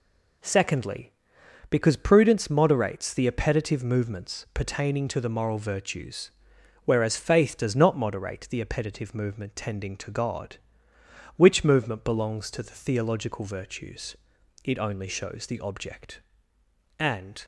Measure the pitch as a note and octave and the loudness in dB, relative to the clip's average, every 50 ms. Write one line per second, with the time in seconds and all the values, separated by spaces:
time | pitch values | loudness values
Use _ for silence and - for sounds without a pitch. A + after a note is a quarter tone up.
0 | _ _ _ _ _ _ _ _ - - - G3+ F3 - D#3+ C3 G2+ G2+ G2+ - | _ _ _ _ _ _ _ _ -10 2 2 2 4 4 0 -2 -2 -6 -8 -8
1 | - _ _ _ _ _ _ _ - - - - - - - D3+ - D#3+ C3+ - | -12 _ _ _ _ _ _ _ -20 -20 -20 -20 -4 -2 -2 4 4 4 2 2
2 | - - G3+ G#3 A3+ A3 A3+ F#3 - - D3+ D3 D#3 D3+ D3 B2 G#2+ F#2 - - | 4 6 8 8 8 8 4 2 2 -2 2 2 4 4 4 4 2 -2 -4 -8
3 | - - - - B2+ B2 A#2+ - - D#3 D3 D#3 D3+ - D#3 C3 B2+ A#2+ B2+ B2+ | -10 -6 -2 0 0 0 0 2 0 2 2 2 2 0 -2 -2 0 2 2 2
4 | A#2+ A#2 G#2 F2+ F2 - - - - _ _ - B2+ - - - C#3+ C#3+ C#3+ C#3+ | 2 0 -4 -10 -10 -12 -14 -14 -14 _ _ -6 -4 -4 -4 -2 -2 0 0 -2
5 | C#3 C3 - D3 A#2 A#2 A2+ A2+ A2+ A2+ A2 G#2+ G#2+ A2 G2 G2 - - - F2 | -4 -2 -4 -4 -2 -2 -2 -2 -2 -2 -4 -4 -4 -4 -6 -6 -6 -8 -10 -10
6 | A#1 A1 - - - - _ _ _ _ _ - - _ _ _ _ - C3 A#2+ | -12 -12 -14 -14 -16 -16 _ _ _ _ _ -20 -20 _ _ _ _ 2 2 4
7 | A2+ A2 - - - - E3 E3 D3+ - - - - G#2+ G2+ C3 D#3+ F#3 E3 D3 | 2 0 -2 -4 0 4 4 4 4 2 -2 -4 -4 -2 4 6 6 6 6 0
8 | A2+ G#2+ G2 G2 F#2 F2+ F#2+ - - - - A#2+ G#2+ - - - A2 G#2 G2+ - | -4 -4 -4 -6 -8 -8 -10 -12 -10 -6 -6 -6 -4 -4 -6 -6 -6 -8 -8 -10
9 | A2+ G2+ - A2 G#2 G#2 G2 A2 G#2 G2+ _ - - A#2+ A2 G2+ G#2 G2 F#2+ - | -10 -8 -6 -6 -6 -6 -6 -8 -12 -12 _ -10 -8 -6 -6 -6 -6 -8 -10 -10
10 | - - G#2 A#2 A#2 A2+ F2+ - - - - - _ _ _ _ _ _ _ _ | -14 -8 -4 -2 -2 -2 -4 -6 -10 -14 -18 -20 _ _ _ _ _ _ _ _
11 | _ - - - - - - - E3 F#3+ - - - D3+ C#3 C3 A2 A#2 A2 G#2+ | _ -20 -20 -20 -20 -18 4 8 8 8 8 6 4 4 4 4 4 0 -8 -4
12 | - A#2 A#2 A2 A2 G#2+ A2 G#2+ G2+ - - - A2 - - - - - C3 A#2+ | -2 -2 0 0 -2 -2 -4 -6 -8 -8 -10 -10 -10 -12 -14 -8 -4 -2 -2 0
13 | A2+ A2+ A2+ G#2+ - A2+ - - G#2+ G2 G#2 F#2 G2 - - - - - - - | 0 -2 -2 -4 -4 -8 -6 -8 -8 -8 -8 -10 -10 -10 -12 -14 -12 -14 -14 -14
14 | - - - _ _ _ _ _ _ _ _ - _ C3+ C3 F#2+ G#2+ G#2 G2+ F#2+ | -14 -14 -16 _ _ _ _ _ _ _ _ -10 _ -6 -4 -2 -2 -4 -4 -6
15 | F#2+ G2 - - G2+ F#2 - G#2+ - - B2 - - G2+ G2 - - F#2+ - - | -8 -8 -8 -8 -8 -8 -10 -12 -8 -8 -8 -6 -6 -8 -8 -8 -12 -12 -12 -14
16 | - - - - _ _ _ _ _ _ _ _ _ _ _ _ _ _ _ - | -18 -20 -20 -20 _ _ _ _ _ _ _ _ _ _ _ _ _ _ _ -2
17 | D#3 D3 A#2 F#2+ F#2 F#2+ A2 - - | 0 0 0 -2 -8 -14 -16 -16 -16